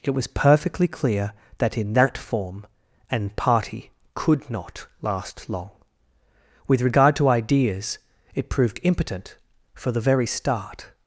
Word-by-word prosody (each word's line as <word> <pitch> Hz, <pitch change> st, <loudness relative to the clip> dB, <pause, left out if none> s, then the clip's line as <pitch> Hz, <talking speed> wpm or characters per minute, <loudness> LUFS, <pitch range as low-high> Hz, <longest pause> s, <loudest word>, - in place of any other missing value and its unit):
It 140 Hz, -, 0 dB
was 130 Hz, -2 st, -2 dB
perfectly 155 Hz, +7 st, +4 dB
clear 105 Hz, -11 st, -2 dB, 0.3 s
that 115 Hz, -1 st, 0 dB
in 105 Hz, -1 st, -3 dB
that 125 Hz, +1 st, +4 dB
form 100 Hz, -2 st, -6 dB, 0.4 s
an 105 Hz, -3 st, -2 dB
party 115 Hz, +1 st, -1 dB, 0.2 s
could 155 Hz, -4 st, +1 dB
not 110 Hz, -6 st, -9 dB
last -, -, -6 dB
long. 95 Hz, +2 st, -6 dB, 1.0 s
With 135 Hz, -2 st, +4 dB
regard 135 Hz, +3 st, +6 dB
to 145 Hz, -3 st, +4 dB
ideas, 115 Hz, -3 st, +1 dB, 0.3 s
it -, -, -4 dB
proved 120 Hz, -5 st, 0 dB
impotent 165 Hz, -, -2 dB, 0.4 s
for 125 Hz, -, -4 dB
the 120 Hz, -, -1 dB
very 130 Hz, -1 st, +2 dB
start. -, -, -4 dB
120 Hz, 135 wpm, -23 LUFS, 105-140 Hz, 1.0 s, regard